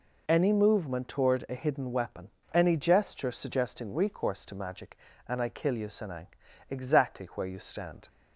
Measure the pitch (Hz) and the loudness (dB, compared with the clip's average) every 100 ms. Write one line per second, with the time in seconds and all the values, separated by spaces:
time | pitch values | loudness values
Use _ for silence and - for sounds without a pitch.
0 | _ _ - 165 190 208 208 214 156 127 | _ _ 2 4 4 4 4 4 0 -4
1 | 127 - 131 127 - 123 156 143 127 123 | -4 2 2 2 -2 -2 -2 -2 -4 -2
2 | 120 - 90 _ _ 170 175 165 165 185 | -4 -8 -16 _ _ 2 4 2 4 4
3 | 202 - 127 - 127 131 123 - 110 123 | 4 -4 -4 -2 -2 0 0 -4 -6 -2
4 | 208 - 110 98 - 98 95 92 104 - | -2 0 -2 -2 -6 -6 -8 -8 -14 -18
5 | - - - 123 120 - 147 120 104 - | -20 -20 -6 -4 -2 -2 -2 -2 -4 -6
6 | 104 85 85 - - - - 131 127 147 | -6 -8 -12 -20 -20 -20 -10 -8 4 4
7 | 127 - 92 - 95 92 - - 87 80 | 4 -4 -10 -4 -4 -4 -6 -6 -8 -12
8 | - _ _ | -18 _ _